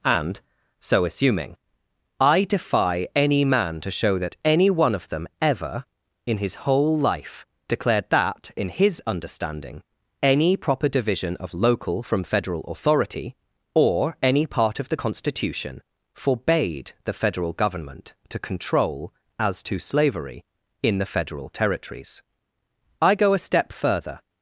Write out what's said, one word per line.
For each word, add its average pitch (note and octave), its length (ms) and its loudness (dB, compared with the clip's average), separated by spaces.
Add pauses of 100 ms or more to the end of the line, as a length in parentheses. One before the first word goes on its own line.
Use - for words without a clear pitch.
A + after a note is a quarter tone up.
And, F#2 380 0 (380)
so F#2+ 260 2
assuming, F2 500 0 (640)
I D#3 240 4
defy G2 720 0
any C#3+ 300 4
man F#2+ 360 0
to F#2+ 100 -6
show G2+ 260 2
that F2 260 -4
any E3 260 4
one D#3 260 2
of - 140 -8
them D#2+ 180 -4 (140)
ever, G#2+ 440 -2 (400)
in A2+ 120 0
his G2 180 -2
whole D3 420 2
life, G2 480 -2 (220)
declared A2+ 420 0
that, G2+ 460 0
in F#2+ 140 -2
his F#3+ 360 2
understanding, D#2 760 -6 (400)
any D3+ 360 4
proper C#3+ 320 0
division G2 480 0
of F2 160 -10
local G#2+ 500 0
from F#2+ 200 0
Federal F#2 380 -2
authority, A2 760 -2 (380)
or B2+ 480 2
any C3+ 240 2
part A2 340 0
of C3 100 -6
the D#3 80 0
Constitution, - 840 -4 (320)
forbade A#2+ 760 0 (120)
the G2+ 100 -4
Federal F2 400 -2
Government E2 600 -4 (160)
to - 100 -8
control F2 760 -2 (240)
as G2+ 260 -2
to G2 140 -4
slavery F2+ 680 -2 (380)
in G#2 160 2
the G2 80 0
Federal D#2+ 440 -6
Territories. - 720 -4 (760)
I F#3 140 4
go G3+ 200 4
a F#3+ 40 2
step - 340 0
further. F2+ 500 -4 (200)